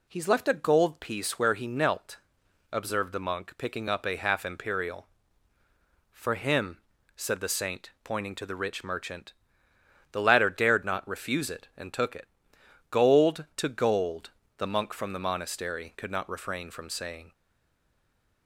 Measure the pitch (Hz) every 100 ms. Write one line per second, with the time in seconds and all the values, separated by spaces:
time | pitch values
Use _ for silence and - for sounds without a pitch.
0 | _ 175 165 240 - 180 - 156 170 156
1 | - 107 98 - 117 107 120 123 151 95
2 | - - _ _ _ _ _ 113 101 104
3 | 95 98 92 87 92 - 120 117 110 101
4 | 101 87 101 98 92 90 107 95 87 90
5 | - _ _ _ _ _ _ _ _ _
6 | _ - 120 110 127 147 98 85 _ _
7 | _ - - 98 95 - 98 90 - _
8 | - 107 98 95 98 92 98 - 95 90
9 | - 90 - _ _ _ _ _ _ _
10 | _ 104 107 120 101 92 113 113 95 95
11 | - 95 - 143 139 82 - - 92 -
12 | 123 - - _ _ _ - - _ 117
13 | 123 143 156 160 156 - 151 120 117 104
14 | 87 82 - _ _ _ 98 104 107 -
15 | 101 95 92 90 85 - 87 85 82 -
16 | 101 95 - 90 - 92 85 - 82 -
17 | 87 82 82 _ _ _ _ _ _ _
18 | _ _ _ _